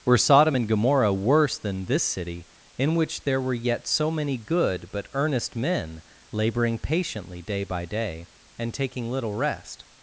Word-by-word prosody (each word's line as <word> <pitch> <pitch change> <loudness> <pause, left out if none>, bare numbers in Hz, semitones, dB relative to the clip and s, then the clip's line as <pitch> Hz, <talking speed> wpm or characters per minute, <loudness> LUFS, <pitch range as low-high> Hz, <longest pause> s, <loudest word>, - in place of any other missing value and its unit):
Were 125 0 +6
Sodom 140 +4 +7
and 120 -3 +1
Gomorrah 110 0 +3
worse 135 +10 +3
than 95 -2 -5
this 140 - +1
city, 85 -1 -3 0.3
in 145 +6 +1
which 165 -1 -1
there 135 -2 +1
were 130 0 -1
yet 120 0 -2
so 155 0 +2
many 150 -4 -2
good 110 - -1
but 100 -1 -6
earnest 140 -4 -1
men 115 - -2 0.3
laboring 115 +1 0
patiently 105 - -3
day 100 +2 -4
by 90 -3 -5
day, 85 -4 -5 0.3
and 115 -1 -4
taking 125 -3 -4
little 115 -5 -3
rest? 140 +6 -4
120 Hz, 170 wpm, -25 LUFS, 100-140 Hz, 0.3 s, Sodom